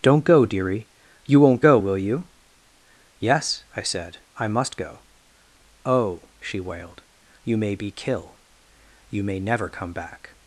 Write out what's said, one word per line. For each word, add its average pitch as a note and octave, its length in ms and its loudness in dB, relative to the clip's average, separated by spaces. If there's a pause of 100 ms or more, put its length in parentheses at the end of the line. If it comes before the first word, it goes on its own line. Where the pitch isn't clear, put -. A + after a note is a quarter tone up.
"Don't D3 240 4
go, D#3 200 6
dearie G2 420 -4 (380)
you C#3 140 6
won't C3 220 6
go, D3 180 6
will G2 220 0
you?" A2 280 -4 (960)
"Yes," C3+ 440 -2 (120)
I G#2 60 -8
said. F2 360 -8 (180)
"I A2+ 120 -4
must A#2 280 -2
go." E2 240 -12 (840)
"Oh," A2+ 380 0 (180)
she - 200 -8
wailed; F2 420 -14 (420)
"you A2+ 140 -2
may G#2 180 -2
be G2+ 160 -10
kill. - 460 -8 (720)
You G2+ 140 -4
may G2 160 -4
never G#2+ 280 -2
come F2+ 240 -12
back." - 440 -14 (100)